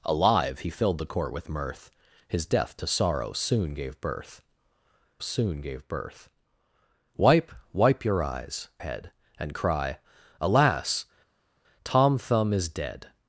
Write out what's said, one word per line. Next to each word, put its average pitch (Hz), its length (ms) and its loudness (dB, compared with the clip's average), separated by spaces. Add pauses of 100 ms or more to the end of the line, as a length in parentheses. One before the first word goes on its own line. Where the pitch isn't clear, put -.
Alive 80 560 2
he 85 100 -6
filled 92 280 0
the 78 80 -4
Court 73 260 -4
with - 180 -8
mirth; 73 420 -8 (360)
His 87 180 -2
death - 320 -2
to 90 100 -6
sorrow 71 460 0
soon 95 400 -2
gave 69 280 -8
birth - 400 -8 (800)
soon 92 400 -2
gave 69 280 -8
birth. - 400 -10 (880)
Wipe, 151 340 6 (220)
wipe 117 320 4
your 98 180 2
eyes, 64 560 -8
head - 340 -10 (260)
And 76 160 -6
cry 71 440 -2 (420)
Alas! 98 680 2 (760)
Tom 135 360 4
Thumb 110 340 0
is 90 160 0
dead!" 67 380 -8 (220)